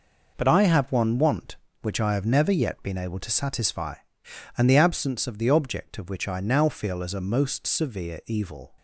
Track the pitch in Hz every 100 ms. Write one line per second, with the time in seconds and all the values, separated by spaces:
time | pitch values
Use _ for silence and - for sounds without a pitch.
0 | _ _ _ - 127 170 202 165 131 127
1 | 113 120 151 110 - - _ _ 110 98
2 | 107 104 101 135 156 185 101 - 98 92
3 | 90 90 - - 139 - 110 - 78 71
4 | _ _ - - - - 123 135 170 -
5 | 139 117 - 104 117 156 135 - - -
6 | 90 98 - 92 101 135 156 - 101 90
7 | 87 98 95 120 143 - - - 147 101
8 | 85 82 - 110 92 71 64 -